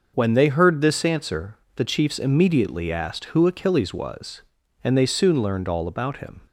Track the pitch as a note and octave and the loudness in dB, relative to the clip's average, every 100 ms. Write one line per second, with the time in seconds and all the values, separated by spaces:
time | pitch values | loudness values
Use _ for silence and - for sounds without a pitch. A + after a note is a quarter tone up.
0 | _ - A2+ A#2 D3 C3+ F3+ D3+ D3+ D3 | _ 0 2 4 4 4 2 4 0 2
1 | E3 D#3+ - D#2+ G2 - _ - A#2+ - | -2 -2 -4 -8 -8 -16 _ -6 -4 0
2 | D3 - C3+ C#3 F#3 D3+ G2+ D2 E2+ E2 | -2 -2 0 2 4 2 0 -4 -4 -4
3 | E2 - - D#3+ F3 F3+ G3 F3 F#2 - | -6 -10 -4 2 2 0 0 0 -2 -6
4 | C2 - - - _ _ _ _ A#2+ C3 | -10 -12 -16 -18 _ _ _ _ 0 2
5 | C3 - F#3+ D3+ G#2 F#2+ F#2 E2+ E2+ G2+ | 2 2 2 2 0 -2 -4 -4 -4 -6
6 | C3 C#3 - - _ | -8 -10 -16 -18 _